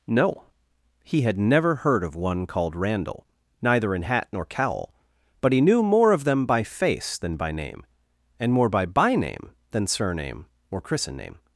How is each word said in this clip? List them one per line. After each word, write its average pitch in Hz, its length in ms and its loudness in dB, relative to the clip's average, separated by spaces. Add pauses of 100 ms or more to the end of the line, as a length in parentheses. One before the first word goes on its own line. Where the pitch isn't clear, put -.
No; 131 380 0 (580)
he 156 180 0
had 110 160 0
never 147 380 4
heard 127 280 0
of 78 120 -6
one 90 300 -2
called 85 300 -2
Randall, 92 500 -4 (360)
neither 117 340 2
in 90 80 -4
hat 120 300 -2
nor 92 140 -4
cowl, 87 480 -4 (480)
but 131 100 2
he 131 100 4
knew 220 200 6
more 214 300 4
of 147 120 2
them 135 220 0
by 117 180 2
face - 540 -4
than 82 200 -4
by 80 140 -4
name, 76 340 -8 (540)
and 120 140 0
more 123 160 4
by 95 160 2
byname 127 640 0 (220)
than 104 160 0
surname 80 580 -4 (260)
or 95 100 -6
christen - 360 -6
name. - 220 -14 (160)